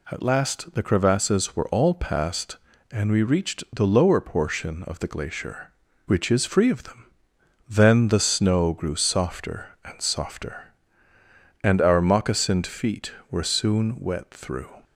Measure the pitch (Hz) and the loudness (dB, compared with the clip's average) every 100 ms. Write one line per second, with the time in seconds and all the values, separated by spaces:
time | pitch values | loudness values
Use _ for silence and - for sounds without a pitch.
0 | - - 123 135 135 - - - - 104 | -12 -6 -2 0 -2 -6 -6 -6 0 2
1 | 95 98 - 101 - - - 104 165 180 | 4 2 0 0 -2 -6 -2 0 0 0
2 | - 76 80 - - - _ _ _ 113 | -4 -2 -2 -6 -12 -16 _ _ _ -4
3 | 104 107 110 165 - - - - 101 107 | 0 2 2 0 -2 -10 -12 0 4 6
4 | 185 139 - 87 76 - 82 80 - 80 | 6 4 0 -2 -2 -4 -8 -10 -12 -8
5 | 90 80 73 - - - - _ _ _ | -8 -6 -8 -8 -12 -14 -18 _ _ _
6 | - 92 - 120 - 185 247 160 - - | -2 -2 2 0 2 2 2 -2 -10 -20
7 | - _ _ _ _ _ _ 104 107 117 | -20 _ _ _ _ _ _ 6 6 6
8 | 113 104 - - 98 90 85 80 80 73 | 4 2 2 2 4 4 2 0 -4 -2
9 | - 95 90 - - - - _ - - | -2 0 -2 -6 -12 -12 -14 _ -20 -8
10 | - - 69 - - - - _ _ _ | -6 -4 -6 -10 -14 -14 -20 _ _ _
11 | _ _ _ - _ _ 104 95 87 87 | _ _ _ -20 _ _ 2 4 6 4
12 | 87 104 - 104 - 92 85 - 120 101 | 4 2 2 -2 0 0 -2 -4 -4 -4
13 | - - _ 90 - - 110 107 110 127 | -12 -18 _ -6 -2 -2 0 2 0 -4
14 | 92 90 - - - 64 65 - _ | -4 -6 -8 -18 -10 -8 -10 -20 _